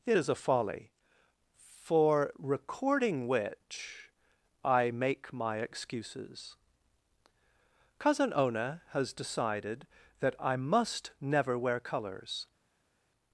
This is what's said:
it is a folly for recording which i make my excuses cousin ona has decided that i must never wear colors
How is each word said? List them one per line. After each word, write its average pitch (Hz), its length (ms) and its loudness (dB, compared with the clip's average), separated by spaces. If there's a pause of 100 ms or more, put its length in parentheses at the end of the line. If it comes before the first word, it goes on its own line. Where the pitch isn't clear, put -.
it 220 160 4
is 147 140 2
a 131 60 2
folly - 560 0 (640)
for 151 800 4
recording 175 880 0
which - 840 -4 (520)
i 123 280 4
make 131 420 -2
my 113 240 -2
excuses - 1000 -10 (1400)
cousin 285 340 2
ona 127 580 0
has 135 240 -2
decided 110 760 -4 (320)
that 135 180 0
i 131 200 -2
must 185 540 -2 (100)
never 135 360 2
wear 120 220 0
colors 101 680 -8 (880)